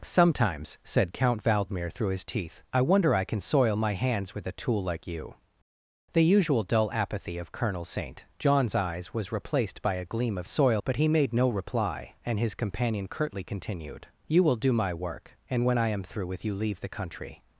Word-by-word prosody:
Sometimes,'' 120 - +4
said 90 -2 +2
Count 120 -4 +1
Valdmir 100 -6 0
through 110 - -2
his 95 -1 -2
teeth,'' 90 -9 -5
I 130 - +4
wonder 175 +4 +5
I 95 - +3
can 105 +3 -3
soil 120 -1 +4
my 110 0 0
hands 105 -3 -1
with - - -7
a - - -3
tool 110 -4 -1
like 85 -3 -4
you.'' 85 -3 -8 0.8
The 165 - +6
usual 165 - +5
dull 110 +2 +2
apathy 100 -5 -3
of 85 - -8
Colonel 100 -8 -3
Saint 85 - -4
John's 140 -6 +3
eyes 90 -2 -2
was 110 -5 -4
replaced - - -2
by - - +1
a 90 0 -5
gleam 115 0 -2
of 90 - -4
soil, 120 -3 +4
but 130 -2 -2
he 155 - +3
made 155 -6 +3
no 125 +2 +4
reply 95 - -3
and 120 -3 -1
his 110 -1 0
companion 105 -1 -2
curtly 100 -7 -4
continued:" 90 -6 -8 0.2
You 175 +4 +5
will 155 -7 +3
do 130 +3 +2
my 105 -6 +1
work, 85 0 -8
and 120 -1 0
when 125 -1 +3
I 115 - +2
am 105 -3 -2
through 95 0 -6
with 95 +4 -7
you 105 - -1
leave 105 -1 -3
the - - -6
country. - - -8
110 Hz, 205 wpm, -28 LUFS, 95-125 Hz, 0.8 s, The